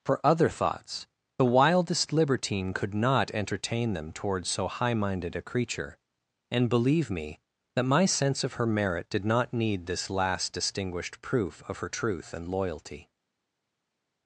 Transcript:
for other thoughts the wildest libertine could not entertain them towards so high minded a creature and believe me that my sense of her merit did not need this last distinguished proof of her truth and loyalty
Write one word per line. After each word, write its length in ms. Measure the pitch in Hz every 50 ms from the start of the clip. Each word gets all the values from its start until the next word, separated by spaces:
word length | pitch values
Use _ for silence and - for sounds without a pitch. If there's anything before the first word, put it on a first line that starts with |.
| _
for 160 | - 135 - -
other 260 | 139 165 165 160 113
thoughts 560 | - - 95 82 78 - - - - - - _ _ _ _ _ _
the 80 | - 135
wildest 640 | 123 120 127 139 156 175 185 175 - 170 - - -
libertine 640 | 147 156 160 143 131 113 - - 107 98 92 95 92
could 200 | - - 101 98
not 400 | 107 113 131 135 120 98 - -
entertain 580 | 107 101 - 107 92 - - 117 117 120 113 101
them 180 | 82 76 78
towards 380 | 80 - - 101 95 92 87 -
so 180 | - - 95
high 280 | 90 - - 123 120 120
minded 400 | 110 101 98 95 92 85 85 -
a 80 | 87 -
creature 560 | - - 127 120 - - - 76 69 - _ _ _ _ _ _ _ _ _ _ _
and 200 | 120 123 123 110
believe 420 | 123 120 120 131 151 170 147 -
me 280 | 98 82 78 76 80 _ _ _ _ _ _ _ _
that 100 | 127 123
my 220 | 131 135 160 190
sense 360 | 190 - - 139 139 135 - -
of 100 | 131 -
her 120 | - 120
merit 460 | 113 107 107 104 95 85 85 98 _
did 140 | - 104 95
not 280 | 110 113 123 123 - -
need 320 | 117 113 110 101 92 87
this 240 | 90 90 85 - -
last 440 | 95 95 95 92 92 87 - - -
distinguished 680 | 90 - - - 104 98 92 87 87 82 - - _
proof 400 | - - - 123 98 80 - - -
of 120 | - 92
her 120 | - - 85
truth 440 | - - - 113 95 78 - -
and 160 | - 85 85 87
loyalty 640 | 92 95 98 92 78 78 _ - 73 - - _ _ _ _ _ _ _ _ _ _ _ _ _ _ _ _ _ _ _ _ _ _ _ _